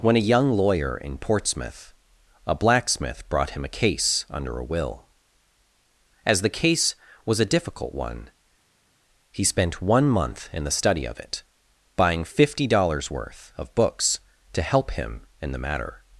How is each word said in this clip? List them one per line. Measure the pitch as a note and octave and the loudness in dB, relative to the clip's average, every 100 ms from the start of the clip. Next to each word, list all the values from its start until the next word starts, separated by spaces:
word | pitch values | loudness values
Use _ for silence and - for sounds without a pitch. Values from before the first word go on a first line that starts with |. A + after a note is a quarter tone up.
When | A2+ | 6
a | A#2 G#2+ | 4 6
young | A#2+ C#3 | 4 4
lawyer | G#2+ G2 F2+ C#2 A#1+ | 4 4 2 -2 -6
in | C#2+ C2 | -8 -8
Portsmouth, | - G#2+ - - A#1+ - - _ _ _ _ _ - | -2 0 0 -4 -8 -12 -20 _ _ _ _ _ -4
a | |
blacksmith | D#2+ A2 B2 - - C2+ - - | 2 4 4 2 -4 -4 -8 -4
brought | D2 C#2+ | -2 -2
him | - | -4
a | C#2 | -8
case | - A2+ F2 - - - | 0 0 2 -2 -2 -4
under | D2 C2 A#1+ | -8 -6 -6
a | |
will. | B1 E2 C2 - _ _ _ _ _ _ _ _ _ _ _ _ | -4 -4 -4 -8 _ _ _ _ _ _ _ _ _ _ _ _
As | - G2 | 0 2
the | G#2 | 0
case | - E3 E3 - - - - | 0 0 2 -2 -4 -20 -10
was | - A2 | -2 0
a | G#2+ | 2
difficult | E3+ - - B1+ | 0 -2 -10 -8
one, | C#2 A#1+ A#1 A1 _ _ _ _ _ _ _ _ _ _ | -6 -8 -8 -14 _ _ _ _ _ _ _ _ _ _
he | - | -2
spent | G2 - F2 - | 0 2 0 0
one | F2+ A#2+ C#3+ | 2 4 4
month | A2 C2 - - | 2 0 -6 -10
in | E2 | -6
the | D2 - | -4 0
study | G#2+ E2+ | 0 0
of | A#1+ - | -4 -10
it, | G1+ - _ _ _ _ _ - | -12 -14 _ _ _ _ _ 2
buying | F2 E2 | 2 2
fifty | E2 - D3 - C3 | -2 4 2 4 0
dollars' | A2 F2+ D2 - | 2 2 0 -4
worth | C#2 G#1+ - - - | -8 -10 -16 -18 -14
of | - | -4
books | - A2 - - - _ _ _ | 0 0 0 -4 -4 _ _ _
to | - | -6
help | - C3+ C3 | 0 0 0
him | - A1+ A1+ - _ | -8 -8 -10 -16 _
in | C#2+ | -8
the | C2 C2+ | -6 -6
matter. | C#2+ G1+ - _ | -6 -6 -12 _